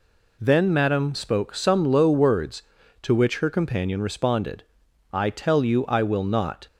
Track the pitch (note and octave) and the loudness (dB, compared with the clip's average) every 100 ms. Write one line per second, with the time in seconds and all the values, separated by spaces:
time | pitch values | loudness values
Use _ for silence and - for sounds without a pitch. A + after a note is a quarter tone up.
0 | _ _ _ _ A2 D3+ F#3+ D#3 C#3+ C#3+ | _ _ _ _ 2 2 4 2 2 0
1 | C#3+ C#3 - G#2 - - - F#3+ D3+ C3+ | -2 -6 -4 -2 -2 -4 0 2 2 4
2 | D#3+ D3 C#3 G2+ D2+ - _ _ _ _ | 4 4 2 2 -4 -12 _ _ _ _
3 | - A#2 A#2+ - D#3 - E3 G#2 F#2 F#2+ | 0 2 2 0 -2 -2 -2 -2 -2 -2
4 | G#2 - B2+ A#2 G2 - _ _ _ _ | -4 -2 -2 0 -4 -10 _ _ _ _
5 | _ F#2+ G#2 - - D#3 A#2+ A#2+ B2 A#2 | _ -4 -4 -4 0 0 2 0 0 -2
6 | A2 G#2 F#2+ A2+ E2+ - - | -2 -2 -2 -2 -2 -8 -18